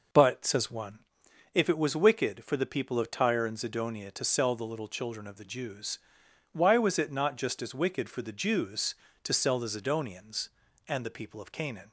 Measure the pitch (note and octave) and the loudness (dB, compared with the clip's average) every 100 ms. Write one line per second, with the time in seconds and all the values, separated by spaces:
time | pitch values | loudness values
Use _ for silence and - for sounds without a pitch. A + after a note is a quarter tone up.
0 | _ C#3+ C3 B2 - C3 - A#2 G#2 G#2+ | _ 8 8 6 -2 0 -2 -6 -10 -12
1 | _ _ - - _ - D#3+ D#3 D3+ D#3 | _ _ -20 -20 _ 0 2 2 2 6
2 | G#3 A3 A#2 G2+ - C#3 B2+ C#3+ B2+ A#2+ | 6 6 -2 -2 -4 -2 0 -2 -2 -2
3 | A#2 - B2 A#2+ A2+ A2 A#2 A2+ A2+ A2 | -2 2 2 4 0 -4 -6 -4 -4 -6
4 | G2 - G#2+ - B2+ A#2 A2+ A2+ G#2+ - | -10 -6 -2 2 2 0 -6 -8 -8 -6
5 | A#2+ A2 G#2 G2+ F#2+ B2 A#2+ G2+ - - | -6 -6 -12 -14 -12 -8 -8 -8 -10 -10
6 | _ _ _ _ _ D#3+ F3+ A#3 G#3+ E3+ | _ _ _ _ _ 2 4 6 4 0
7 | D3+ C3+ C#3+ C3 B2+ - A#2 C3 F3+ F3+ | -2 -2 -2 -2 -4 -4 -8 -2 -2 -2
8 | G#2+ - A2 G2+ G#3 G#3+ G2+ G#2 - - | -6 -6 -8 -4 -2 -2 -2 -4 -6 -6
9 | - _ - - C#3+ B2+ A#2 G#2 G2+ D#3 | -20 _ -2 0 2 0 -2 -4 -2 -2
10 | B2+ F2+ G#2+ A2 - _ _ _ - C#3 | -2 -10 -10 -8 -8 _ _ _ -4 -4
11 | A2+ - A2 A2 F#2+ - D3+ G#2 - | -4 -8 -10 -10 -10 -6 -6 -6 -14